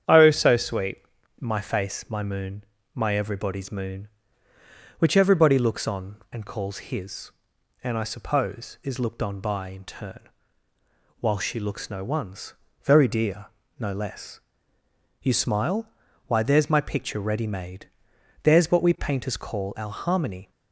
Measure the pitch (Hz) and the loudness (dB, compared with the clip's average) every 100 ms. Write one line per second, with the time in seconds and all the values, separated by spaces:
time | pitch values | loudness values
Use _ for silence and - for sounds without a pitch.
0 | - 165 156 147 143 120 - 113 98 - | 8 8 8 8 4 4 0 -4 -4 -8
1 | _ _ _ _ 120 107 - 110 98 - | _ _ _ _ -4 -4 -2 -2 -2 -8
2 | - 107 101 98 95 101 _ _ _ - | -8 -6 -4 -4 -6 -10 _ _ _ -4
3 | 110 101 104 98 101 95 95 98 95 95 | -2 0 -2 -4 -4 -6 -6 -6 -6 -8
4 | 104 _ _ _ _ _ - - - - | -12 _ _ _ _ _ -20 -20 -20 0
5 | 165 196 190 175 156 135 117 107 - 98 | 4 4 6 6 6 6 2 -2 -6 -6
6 | 95 104 _ 117 104 113 98 - - 117 | -8 -16 _ -12 -8 -6 -6 -8 -8 -8
7 | 95 - - _ _ _ _ _ 127 117 | -8 -14 -16 _ _ _ _ _ -4 -4
8 | 110 - - 147 101 101 - - 143 123 | -4 -8 -2 0 0 -6 -16 -10 -8 -4
9 | 117 - 104 98 107 101 95 95 92 - | -4 -2 -6 -4 -4 -4 -6 -12 -14 -12
10 | 98 - - _ _ _ _ _ _ _ | -12 -14 -20 _ _ _ _ _ _ _
11 | _ _ 117 101 - 117 104 - - 98 | _ _ -2 0 -2 -4 -4 -6 -8 -8
12 | 98 151 98 98 - _ _ _ - 151 | -4 -4 -6 -12 -16 _ _ _ 6 6
13 | 127 110 110 95 101 _ _ _ 107 98 | 6 2 -2 -4 -14 _ _ _ -6 -4
14 | 104 - - - _ _ _ _ _ _ | -6 -10 -18 -20 _ _ _ _ _ _
15 | _ _ 131 123 - 104 127 208 226 _ | _ _ 0 0 0 0 0 -2 -6 _
16 | _ _ _ 113 113 147 139 151 - 131 | _ _ _ 0 4 2 4 0 0 -6
17 | - 107 101 107 113 98 90 92 - _ | -4 -4 -2 -2 -2 -4 -8 -12 -16 _
18 | _ _ _ _ - 160 160 175 175 165 | _ _ _ _ 6 6 6 4 4 2
19 | - 135 123 - - 107 98 107 107 104 | -2 -2 -4 -8 -6 -4 -4 -6 -8 -6
20 | - 185 139 92 95 _ _ | -2 0 0 -6 -14 _ _